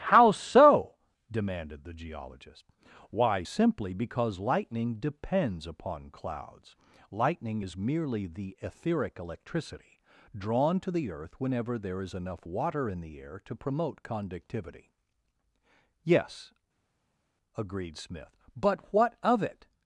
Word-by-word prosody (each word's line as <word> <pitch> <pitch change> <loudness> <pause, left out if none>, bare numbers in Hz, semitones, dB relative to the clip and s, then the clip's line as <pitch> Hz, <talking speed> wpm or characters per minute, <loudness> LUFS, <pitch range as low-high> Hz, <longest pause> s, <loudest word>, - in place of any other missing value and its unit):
"How 230 +2 +11
so?" 280 +9 +8 0.3
demanded 90 -10 -5
the 85 - -14
geologist. 80 -6 -15 0.5
"Why, 105 -4 +2
simply 120 - +1
because 115 -1 -3
lightning 115 - -1
depends 145 - -2
upon 75 -3 -10
clouds. - - -12 0.3
Lightning 110 - -1
is 95 -2 -9
merely 120 -2 -2
the 95 +2 -11
etheric 160 - -3
electricity, 85 -2 -9 0.3
drawn 130 - +1
to 190 - -5
the 165 - -2
earth 80 -2 -13
whenever 125 -2 -2
there 95 -3 -6
is 95 -1 -9
enough 90 -1 -9
water 145 - -2
in 90 -4 -7
the 80 -4 -15
air 70 +7 -14
to 125 - -10
promote 140 +5 -4
conductivity." 100 -6 -9 1.1
"Yes," - - +1 1.1
agreed 95 -6 -7
Smith; - - -13 0.2
"but 200 -1 +1
what 235 +2 +4
of 235 +2 +5
it?" - - -6
110 Hz, 120 wpm, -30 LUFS, 90-150 Hz, 1.1 s, How